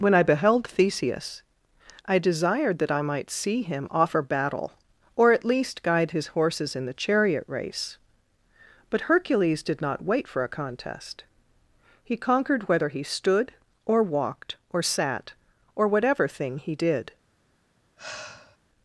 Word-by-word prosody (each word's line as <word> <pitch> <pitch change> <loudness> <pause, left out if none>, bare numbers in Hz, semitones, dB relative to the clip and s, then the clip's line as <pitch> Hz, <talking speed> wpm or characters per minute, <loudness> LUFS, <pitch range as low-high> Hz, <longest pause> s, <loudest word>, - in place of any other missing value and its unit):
When 200 -1 +6
I 175 - +8
beheld 210 +10 +4
Theseus, 190 +1 -1 0.6
I 190 -1 +4
desired 180 - +1
that 155 -1 0
I 145 0 0
might 145 -3 -4
see 215 +5 -2
him 140 - -6
offer 165 0 +2
battle, 140 0 -3 0.4
or 235 0 +7
at - - +1
least 250 +2 -1
guide 170 -1 +2
his 155 -4 -3
horses 160 -3 -1
in 130 -1 -6
the 125 - -7
chariot 210 +7 +2
race; - - -6 0.9
but 315 - -1
Hercules 200 - +3
did 160 0 -4
not 140 +2 -4
wait 230 +8 0
for 130 - -3
a 125 - -2
contest; 130 -3 -10 0.8
he 235 - -4
conquered 255 -3 +1
whether 165 -4 +3
he 140 -1 -7
stood, 195 - +1 0.3
or 225 +1 +4
walked, 145 - -3
or - - -1
sat, - - -1 0.4
or 215 - +3
whatever 210 - +3
thing 140 -1 -6
he 155 +2 -6
did." 170 - -1
175 Hz, 145 wpm, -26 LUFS, 150-220 Hz, 0.9 s, I